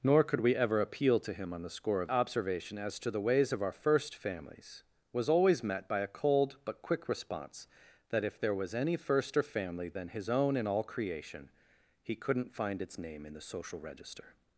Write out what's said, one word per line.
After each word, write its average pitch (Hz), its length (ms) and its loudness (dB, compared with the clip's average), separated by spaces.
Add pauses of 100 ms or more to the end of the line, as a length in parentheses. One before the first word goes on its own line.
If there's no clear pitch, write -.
Nor 147 200 8
could - 180 0
we 120 140 6
ever 110 260 2
appeal 120 380 2
to 101 140 -6
him 90 200 -6
on 85 80 -8
the 85 80 -8
score 101 320 -2
of 87 100 -4
observation 104 680 -2
as 104 220 -6
to 120 120 -2
the 101 100 -2
ways 127 320 4
of 101 100 -2
our 95 100 -2
first - 420 2
families - 680 -10 (300)
was 120 160 0
always 175 340 6
met 95 260 -4
by 101 120 0
a 101 80 -2
cold 139 560 2
but - 180 -6
quick - 260 -2
response - 580 -6 (440)
that 107 140 2
if - 160 -4
there 107 140 2
was 95 200 -2
any 156 220 0
firster 135 480 2
family 87 440 -4
than 90 200 -8
his 101 200 -6
own 139 280 2
in 110 100 0
all 101 160 2
creation, 80 680 -6 (520)
he 113 120 -4
couldn't 123 400 -2
find 101 260 -2
its 92 180 -8
name 78 260 -10
in 76 100 -12
the 76 60 -12
social 87 380 -10
register. - 560 -14 (220)